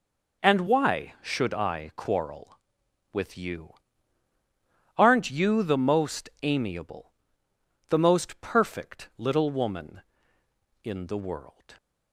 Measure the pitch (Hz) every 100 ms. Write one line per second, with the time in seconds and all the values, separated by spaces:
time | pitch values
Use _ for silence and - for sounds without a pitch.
0 | _ _ _ _ 190 202 180 254 269 85
1 | 71 - - - 123 - 101 82 78 -
2 | - 95 76 73 - - _ _ _ _
3 | _ 104 95 - 90 85 80 - _ _
4 | _ _ _ _ _ _ _ _ _ -
5 | 214 247 - 135 196 220 175 139 131 156
6 | 151 - - _ 147 143 110 87 80 76
7 | - _ _ _ _ _ _ _ _ 160
8 | 170 175 - - - 233 - - - -
9 | - - 117 147 151 135 117 92 78 92
10 | _ _ _ _ _ _ _ _ 113 95
11 | 90 104 95 78 65 _ _ - _ _
12 | _